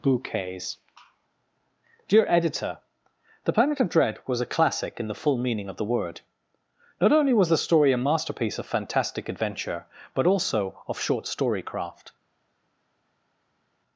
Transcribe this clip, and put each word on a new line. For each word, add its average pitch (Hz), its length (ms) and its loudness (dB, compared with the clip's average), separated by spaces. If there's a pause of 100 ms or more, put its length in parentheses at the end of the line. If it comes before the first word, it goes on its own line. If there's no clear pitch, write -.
Bouquets 98 760 -2 (1300)
Dear 214 200 6
Editor: 160 520 0 (680)
"The - 80 0
Planet 202 300 2
of 214 100 2
Dread" 123 380 2
was 123 140 -2
a 123 40 0
classic - 540 -2
in 110 80 -4
the 107 100 -4
full 135 220 0
meaning 113 300 -2
of 92 80 -10
the 104 120 -2
word. 98 320 -2 (800)
Not 214 120 4
only 285 200 4
was 190 160 4
the 160 80 4
story 147 360 4
a 123 40 2
masterpiece 127 640 -2
of 113 80 -10
fantastic 113 600 -4
adventure 98 600 -6 (260)
but 135 140 0
also 120 600 -2
of - 140 -6
short 117 240 -2
story 113 380 -4
craft. - 480 -10 (1900)